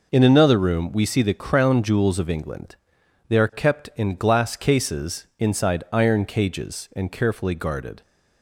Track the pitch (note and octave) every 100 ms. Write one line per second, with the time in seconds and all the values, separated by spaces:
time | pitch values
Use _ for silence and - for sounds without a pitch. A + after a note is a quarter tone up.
0 | _ C3 B2+ C#3 D#3 A2 F#2 E2+ E2+ G#2+
1 | G#2+ C#3 G#2 F#2+ - C#3 C3 B2+ G#2+ G#2
2 | G2+ F#2 E2 D#2+ C2 G#1+ G1+ - _ _
3 | _ _ _ A2+ A2 - D3+ D3 - -
4 | G#2 F2+ A2 A#2 A2+ - - C3+ - D2
5 | D#2 - _ _ A2 G2+ G2 F2 - A2+
6 | A2+ G#2+ F#2+ - G2 E2 G#1 - - -
7 | F#2 - A#2 - F#2+ E2 D#2+ C#2+ B1 -
8 | _ _ _ _